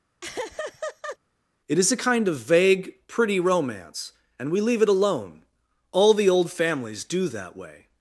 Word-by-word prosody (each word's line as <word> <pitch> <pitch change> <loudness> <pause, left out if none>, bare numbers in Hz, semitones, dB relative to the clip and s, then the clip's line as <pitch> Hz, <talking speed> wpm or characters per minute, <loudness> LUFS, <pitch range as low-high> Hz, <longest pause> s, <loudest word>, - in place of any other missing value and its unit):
It - - -2
is 190 +6 +5
a - - +2
kind 235 -3 0
of 155 -7 -2
vague, 185 +9 +3
pretty 205 -5 0
romance, 130 - -3 0.3
and 135 +4 -6
we 185 +4 0
leave 230 +1 0
it 220 - +5
alone. 185 - 0 0.5
All 205 +4 +6
the 210 -3 +3
old 180 -1 +2
families 135 - -3
do 180 - -3
that 95 - -12
way. - - -19
180 Hz, 150 wpm, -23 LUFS, 130-205 Hz, 0.5 s, All